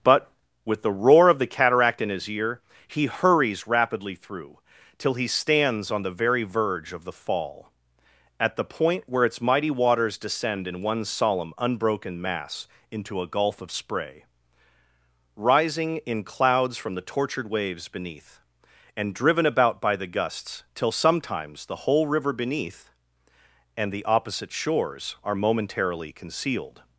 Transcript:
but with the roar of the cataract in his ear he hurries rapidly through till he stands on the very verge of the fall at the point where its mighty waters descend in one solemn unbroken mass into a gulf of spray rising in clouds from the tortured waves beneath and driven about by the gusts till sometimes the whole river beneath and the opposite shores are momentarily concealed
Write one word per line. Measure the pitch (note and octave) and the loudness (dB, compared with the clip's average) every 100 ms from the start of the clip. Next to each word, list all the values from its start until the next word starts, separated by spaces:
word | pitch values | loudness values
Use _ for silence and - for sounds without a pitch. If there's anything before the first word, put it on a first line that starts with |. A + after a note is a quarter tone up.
but | B2+ C3+ - _ _ _ | 8 8 6 _ _ _
with | - G#2+ | -2 0
the | A2 | 0
roar | G2 A2+ D#3 F3+ | 4 8 10 10
of | D3 | 6
the | B2 | 0
cataract | - B2+ B2 A#2+ - | 4 4 6 4 2
in | G#2+ | -4
his | F#2+ - | -4 -6
ear | G#2 A2 B2 _ - - | -4 -4 -6 _ -20 -10
he | D3 | -2
hurries | C#3 - F#3 E3+ A#2+ F#2+ A2 | -2 2 4 6 4 -2 0
rapidly | A#2 A#2 A2 G2 | 2 2 -2 -8
through | F2 - F#2+ C#2+ A#1+ _ - - _ | -12 -12 -12 -12 -20 _ -20 -20 _
till | C#3 | -4
he | B2+ B2 | -2 -4
stands | - - D3+ C#3+ A2 F#2+ | -4 2 2 4 0 -4
on | G#2+ | -4
the | F#2+ | -4
very | F2+ A#2 B2 | -2 0 0
verge | G#2+ G#2+ G#2 F2+ D#2 | -2 -2 -2 -4 -8
of | F2+ | -12
the | F2 | -12
fall | - - F#2 D2+ C#2 - _ _ _ _ _ _ _ | -12 -4 -4 -4 -12 -20 _ _ _ _ _ _ _
at | A2+ | -2
the | - | -2
point | G#2 - D#3+ F3+ - | -8 0 0 0 -4
where | B2+ | 0
its | A#2+ - | 0 0
mighty | A#2+ C#3 D3+ | 0 0 0
waters | C3 B2 A#2 A2+ - | 0 2 2 0 -4
descend | G#2+ - A#2 G2 F#2 | -8 -4 -4 -4 -6
in | F2+ | -6
one | G#2 A2+ | -4 -4
solemn | G#2 - A2+ F#2+ E2 - | -6 0 0 0 -4 -4
unbroken | B2 A#2 A2 G#2+ G2+ F2 | -4 0 -2 -2 -6 -6
mass | F#2 E2+ C#2+ - - _ _ | -6 -6 -8 -14 -14 _ _
into | A2 F#2+ G2 | -10 -6 -6
a | F2 | -4
gulf | G2+ G#2 - | -2 -2 -2
of | F2+ | -12
spray | - - G2 C#2+ D2 _ _ _ _ _ _ _ _ _ _ _ - | -12 -6 -6 -6 -14 _ _ _ _ _ _ _ _ _ _ _ -2
rising | A2 C#3 D#3+ D3+ D#3+ D#3+ | 4 4 2 -4 -6 -6
in | - A2+ | -4 -6
clouds | G2 - C3 B2+ B2+ A#2+ | -6 0 2 2 0 -4
from | A2 | -8
the | F#2 | -8
tortured | - - C#3 - A2 | -6 -4 -4 -6 -4
waves | G#2+ G2 E2+ - | -4 -4 -6 -12
beneath | G2 F2+ D2+ - - _ _ _ _ _ - | -10 -10 -12 -20 -20 _ _ _ _ _ -6
and | G#2 | -6
driven | F#2+ C3+ E3 D#3+ | 0 2 4 2
about | B2+ A#2+ G#2 | 4 2 2
by | G#2+ G2+ | -2 -2
the | F#2+ | -2
gusts | G2 E2 - - - _ | -4 -4 -6 -14 -18 _
till | - A#2 | -4 -4
sometimes | - D#3+ E3+ - F2+ D2+ D2+ - | 2 2 2 -2 -8 -8 -14 -12
the | F2+ | -6
whole | - D3 D3+ | 0 0 2
river | D3+ C#3 | 0 -2
beneath | A#2+ A#2+ D3 F2 - - _ _ _ _ _ _ _ _ - | -4 -4 -4 -8 -12 -20 _ _ _ _ _ _ _ _ -6
and | G2+ | -4
the | G2+ | -4
opposite | G#2+ A2 - - G2+ | 0 0 0 -10 -8
shores | - D3 D#3+ E2 C#2 - - | -6 -2 0 -2 -6 -14 -10
are | G#2 G2+ | -6 0
momentarily | G#2+ A2+ G#2 - F#2 E2 D#2 | 0 0 -2 -2 -2 -4 -10
concealed | - F2 - C#3 A2+ C2+ - _ | -12 -14 -8 -6 -6 -8 -16 _